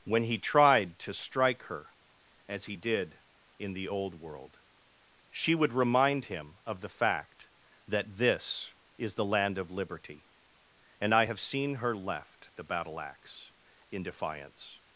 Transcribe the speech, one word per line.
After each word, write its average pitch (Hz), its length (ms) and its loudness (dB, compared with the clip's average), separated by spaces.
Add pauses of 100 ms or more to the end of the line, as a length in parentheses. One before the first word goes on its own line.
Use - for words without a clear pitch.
When 113 200 2
he 117 140 0
tried 123 600 6
to - 140 -8
strike 127 500 0
her 78 240 -10 (600)
as 101 180 -8
he 107 100 -8
did 95 440 -2 (400)
in 98 160 -6
the 95 140 -6
Old 98 260 -4
World 76 460 -14 (680)
she - 240 0
would 151 180 4
remind 127 540 4
him 80 400 -10
of 101 140 -6
the 98 100 -10
fact - 600 -2 (360)
that 104 300 -2
this - 580 0 (240)
is 110 160 -4
the 110 100 0
land 101 340 2
of 90 120 -6
liberty, 85 560 -8 (760)
and 107 140 2
I 113 120 6
have 107 140 -4
seen 139 380 -4
her 117 180 -2
left 92 640 -8
the - 80 -12
battle 82 340 -4
axe - 540 -14 (380)
in 95 140 -6
defiance. 78 760 -8 (140)